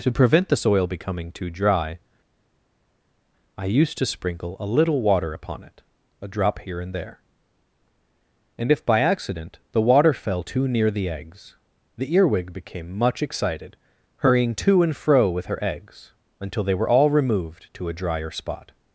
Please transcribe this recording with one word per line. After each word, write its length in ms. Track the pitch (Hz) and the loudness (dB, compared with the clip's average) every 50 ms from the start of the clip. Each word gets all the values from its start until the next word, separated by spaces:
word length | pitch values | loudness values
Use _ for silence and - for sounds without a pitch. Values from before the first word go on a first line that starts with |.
To 100 | - 131 | 0 0
prevent 380 | 117 - 131 113 139 175 190 - | 4 4 4 6 6 2 4 2
the 80 | 139 | -2
soil 320 | - - 110 101 98 92 | 2 2 4 4 4 2
becoming 460 | 87 92 85 - - 90 87 85 85 - | 0 -4 -8 -6 -6 -6 -6 -8 -8 -8
too 160 | - 92 90 | -8 -8 -8
dry, 500 | 85 87 101 104 98 87 78 80 82 - _ _ _ _ _ _ _ _ _ _ _ _ _ _ _ _ _ _ _ _ _ _ _ _ _ _ _ _ _ _ _ | -4 0 2 2 2 2 0 -4 -8 -12 _ _ _ _ _ _ _ _ _ _ _ _ _ _ _ _ _ _ _ _ _ _ _ _ _ _ _ _ _ _ _
I 80 | - 98 | -6 -4
used 320 | 95 104 135 165 - - | 0 2 2 2 2 0
to 80 | - 135 | -4 -4
sprinkle 500 | - - - - 90 87 85 - 87 92 - | -4 -4 -6 -6 -6 -6 -4 -8 -10 -8 -6
a 80 | 104 | -6
little 340 | 101 110 139 160 165 151 135 | 0 2 2 2 2 0 2
water 320 | 110 104 98 90 87 80 | 2 4 2 2 2 -4
upon 320 | 76 78 - - 76 - - | -8 -10 -10 -10 -10 -10 -12
it 180 | 73 _ - _ _ _ _ _ _ _ _ | -20 _ -20 _ _ _ _ _ _ _ _
a 80 | 101 | -14
drop 300 | 98 98 104 95 101 - - | -8 -4 0 0 0 0 -2
here 220 | - 95 90 87 | -10 -8 -8 -8
and 120 | 90 92 92 | -8 -6 -8
there 280 | 90 82 - - _ _ _ _ _ _ _ _ _ _ _ _ _ _ _ _ _ _ _ _ _ _ _ _ _ _ _ _ | -8 -8 -10 -14 _ _ _ _ _ _ _ _ _ _ _ _ _ _ _ _ _ _ _ _ _ _ _ _ _ _ _ _
and 120 | - 117 123 | -6 0 2
if 140 | 147 - _ | 0 2 _
by 160 | - 113 110 | 2 2 4
accident 600 | 131 160 196 - - - 92 82 80 - - _ _ _ | 4 2 0 -2 -4 -8 -8 -8 -10 -12 -16 _ _ _
the 80 | - 113 | 0 2
water 320 | 110 117 127 139 - 226 | 4 6 6 6 6 4
fell 320 | 127 - - 110 92 90 | 2 0 -4 -4 -4 -4
too 240 | 85 - - 127 135 | -4 -4 -4 -2 -2
near 240 | 131 123 113 110 110 | 0 0 2 0 0
the 180 | 101 104 95 90 | 0 -2 -4 -4
eggs, 500 | 80 73 76 80 - - - - _ _ _ _ _ _ _ _ _ | -6 -8 -10 -14 -20 -20 -20 -20 _ _ _ _ _ _ _ _ _
the 160 | - 131 131 165 | -8 -6 0 2
earwig 380 | 190 196 143 107 92 87 90 | 2 4 4 2 0 -2 -4
became 460 | 85 90 - - - 90 82 85 92 104 | -12 -14 -14 -12 -12 -12 -10 -8 -4 0
much 240 | 117 127 - - | 0 0 0 0
excited, 540 | 151 139 - - 113 92 80 78 - - - _ _ _ _ _ _ _ _ _ - | -6 -6 -4 -4 -4 -4 -4 -6 -10 -16 -18 _ _ _ _ _ _ _ _ _ 2
hurrying 320 | 135 127 123 123 120 113 | 2 4 4 2 0 -2
to 260 | - - 196 196 185 | 0 2 2 4 4
and 140 | 175 165 151 | 2 2 -2
fro 340 | - - 151 147 131 110 95 | -4 2 4 4 4 4 4
with 160 | 87 90 - | 0 -4 -4
her 160 | - 101 - | -6 -6 -4
eggs, 520 | 107 98 78 - - - - - - - _ _ _ _ _ _ | -4 -4 -4 -6 -12 -18 -20 -20 -20 -20 _ _ _ _ _ _
until 240 | 98 98 - 113 95 | -10 -6 -4 -2 0
they 100 | 95 95 | 0 0
were 140 | 92 107 - | 0 2 2
all 220 | 117 131 147 147 | 4 4 4 4
removed 600 | 147 151 135 127 110 95 85 80 80 - - _ _ | 4 2 2 2 0 0 -2 -4 -10 -16 -20 _ _
to 160 | - 92 85 | -8 -6 -6
a 40 | 82 | -6
drier 380 | 85 92 85 80 80 80 80 | -4 -4 -4 -4 -4 -6 -8
spot. 400 | - - _ - 76 - - - _ _ _ _ | -10 -10 _ -8 -10 -10 -12 -20 _ _ _ _